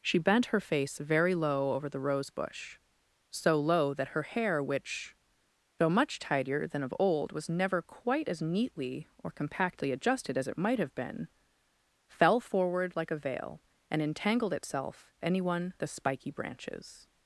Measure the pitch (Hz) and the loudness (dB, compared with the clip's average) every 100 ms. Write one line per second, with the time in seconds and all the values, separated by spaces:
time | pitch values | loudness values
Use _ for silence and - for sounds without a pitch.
0 | - 180 165 226 240 214 - 151 139 - | 2 2 4 4 4 -2 0 -2 0 -6
1 | 151 156 175 180 151 139 139 131 147 139 | 2 4 4 2 2 2 0 0 -4 -4
2 | 135 139 139 - 73 - - - _ _ | 0 0 -2 -6 -6 -8 -14 -16 _ _
3 | _ _ _ - 175 156 147 170 143 139 | _ _ _ 0 2 4 4 4 2 0
4 | 135 156 147 233 220 156 139 139 - - | -2 -2 -2 -2 0 0 0 -2 -4 -10
5 | - _ _ _ _ _ _ _ 165 190 | -10 _ _ _ _ _ _ _ 4 4
6 | 302 - - 143 131 143 165 143 131 - | 2 -2 0 0 2 -2 -2 -2 -4 2
7 | 196 151 - 156 - 170 190 180 - - | 2 2 0 -6 -4 0 0 0 -4 -6
8 | 240 285 302 165 160 185 254 - 127 131 | 0 0 0 -2 0 0 -2 -2 -6 -6
9 | - - - - 147 - 180 - 143 127 | -10 -10 -12 -6 -6 0 -2 0 -2 0
10 | 233 262 - 131 127 - 202 247 143 - | 0 0 0 -2 -2 -2 0 0 -2 -4
11 | 123 - 165 _ _ _ _ _ _ _ | -6 -6 -10 _ _ _ _ _ _ _
12 | _ - 165 240 - 196 180 180 180 175 | _ 4 6 6 2 0 2 0 -2 -4
13 | 160 156 143 127 - 160 _ _ _ 156 | -4 -4 -4 -4 -8 -12 _ _ _ -2
14 | 151 156 202 240 214 170 - 139 143 - | 0 0 0 2 0 -2 -4 -6 -6 -10
15 | - _ 170 185 180 175 180 - 160 - | -20 _ 0 0 0 -2 -4 -6 -8 -2
16 | 135 139 - - - - - 50 - - | -2 -2 -8 -8 -10 -10 -12 -12 -14 -20
17 | - _ | -20 _